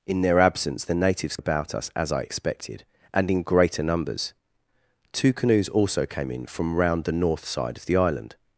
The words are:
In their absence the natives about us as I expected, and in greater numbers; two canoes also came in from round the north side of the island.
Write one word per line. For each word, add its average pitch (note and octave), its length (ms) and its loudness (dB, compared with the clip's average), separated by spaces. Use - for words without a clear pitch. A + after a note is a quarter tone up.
In F#2+ 160 -2
their F2+ 180 4
absence F2+ 460 2
the E2+ 100 -2
natives F2+ 420 0
about D2+ 380 -4
us - 220 -8
as D#2 160 -4
I C2+ 100 -2
expected, - 640 -8
and F#2+ 180 2
in F#2 120 2
greater F2+ 400 2
numbers; D#2+ 520 -2
two C3+ 200 2
canoes A2 360 2
also G2 380 2
came C#2 240 -6
in B1 160 -8
from E2 300 -4
round E2+ 280 2
the E2 80 -2
north E2 340 -2
side A#1+ 320 -6
of - 80 -16
the F2 100 2
island. D2+ 400 0